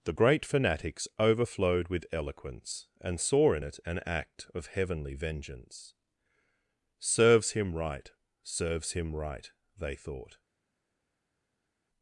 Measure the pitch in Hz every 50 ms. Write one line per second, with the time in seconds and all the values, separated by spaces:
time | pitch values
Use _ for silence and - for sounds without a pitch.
0 | _ - 80 - 110 127 151 151 - - - 139 131 101 80 - - 82 - -
1 | - - _ - 110 113 113 113 120 - - - 95 90 90 90 85 85 92 85
2 | - - - 80 73 69 69 - - 69 64 - _ - - - - _ _ _
3 | - 95 90 82 - - 139 139 156 139 90 76 73 71 - - _ 85 87 90
4 | - 85 85 80 69 _ _ - - - - 87 80 - - 98 95 87 90 78
5 | 73 69 69 69 82 80 78 76 71 - 69 62 - _ - - - - _ _
6 | _ _ _ _ _ _ _ _ _ _ _ _ _ _ _ _ _ _ _ _
7 | - - - - 113 117 117 113 104 - - 110 104 92 80 80 82 78 71 67
8 | _ - _ _ _ _ _ _ _ - - - 90 82 82 82 80 - - 90
9 | 82 80 76 76 76 76 69 - - - _ _ _ _ _ - 85 71 69 -
10 | - 78 71 65 55 - - _ _ _ _ _ _ _ _ _ _ _ _ _
11 | _ _ _ _ _ _ _ _ _ _ _ _ _ _ _ _ _ _ _ _